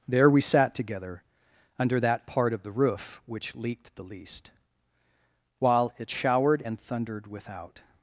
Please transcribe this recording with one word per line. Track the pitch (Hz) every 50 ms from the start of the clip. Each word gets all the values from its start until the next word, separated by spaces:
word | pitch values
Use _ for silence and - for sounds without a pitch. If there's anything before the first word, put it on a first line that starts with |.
| _
There | - 123 127 135 143
we | 143 143
sat | 135 - - 147 135 120 _
together | - 120 107 107 95 92 92 90 87 _ _ _ _ _ _ _ _ _ _ _ -
under | 127 120 127 123
that | 117 117 120 117 _
part | - - 131 120 117 113
of | 101 92
the | 104
roof | 101 120 139 127 101 87 - - - - _
which | - 113 107 - - -
leaked | 120 113 120 120 _ _ - _
the | 101 92
least, | 92 104 92 87 - - - _ - _ _ _ _ _ _ _ _ _ _ _ _ _ _ _ _ _ _ _ _ _ _
while | 131 127 120 120 120 120 _
it | - 113 -
showered | - - - 135 123 127 135 147 151 147
and | - 113 110 -
thundered | _ - 123 117 117 113 110 107 101
without. | 104 104 101 - - 101 90 87 85 _ - _ _ _ _